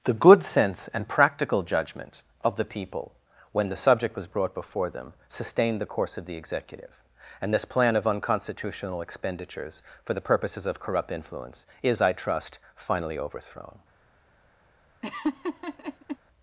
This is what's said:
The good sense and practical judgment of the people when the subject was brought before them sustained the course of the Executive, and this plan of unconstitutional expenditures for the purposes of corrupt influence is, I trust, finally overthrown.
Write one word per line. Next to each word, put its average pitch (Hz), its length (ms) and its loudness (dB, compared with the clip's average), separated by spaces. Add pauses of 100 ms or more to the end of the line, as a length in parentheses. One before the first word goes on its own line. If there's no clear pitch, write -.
The 127 100 2
good 160 300 10
sense 98 520 0
and 107 120 -4
practical 143 540 2
judgment - 600 -4 (200)
of 107 120 2
the 107 100 -2
people - 460 -8 (400)
when 104 180 0
the 95 60 -4
subject 117 400 4
was 92 100 -8
brought 95 300 -2
before 90 340 -4
them 65 240 -12 (140)
sustained 117 520 -2
the 101 60 -4
course - 320 -4
of 87 80 -10
the 85 120 -8
Executive, - 520 -10 (500)
and 101 140 -2
this 107 140 0
plan 120 320 2
of 104 100 2
unconstitutional 101 960 -4
expenditures 85 800 -10 (200)
for - 120 -6
the 92 80 -4
purposes 101 440 0
of 90 140 -4
corrupt 92 320 -2
influence 71 540 -10 (160)
is, 120 180 2
I 92 140 4
trust, - 460 -4 (160)
finally 82 420 -4
overthrown. - 640 -12 (2750)